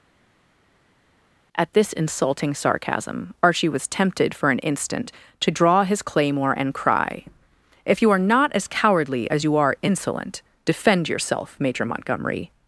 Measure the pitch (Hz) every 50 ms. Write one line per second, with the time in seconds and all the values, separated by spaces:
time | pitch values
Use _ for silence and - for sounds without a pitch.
0 | _ _ _ _ _ _ _ _ _ _ _ _ _ _ _ _ _ _ _ _
1 | _ _ _ _ _ _ _ _ _ _ _ - 170 _ - 214 214 - - -
2 | 160 151 - - 160 131 139 - - 143 143 - - 131 - - - - - -
3 | - - - 60 - 180 - _ - 175 165 - - 160 139 139 - - - -
4 | 190 190 - - 139 - - - - 143 127 - - 156 143 - - - - -
5 | - - - - - - _ _ - 190 160 - 175 170 175 196 202 185 208 202
6 | - - - 160 147 143 143 139 135 135 - - 135 135 135 - - 135 110 -
7 | - - - - - - _ _ _ _ _ _ _ _ _ _ _ - 208 -
8 | 233 220 202 185 185 196 226 254 285 294 - 202 - - - - - 214 196 170
9 | 151 135 131 123 110 - - 147 156 151 151 151 147 135 - _ - - 190 -
10 | - - - - - - - - _ _ _ _ _ - 165 - - 226 196 180
11 | 160 - - - - - - - - - - _ 143 131 123 - 110 117 - -
12 | - - 123 - - - - 87 - - _ _ _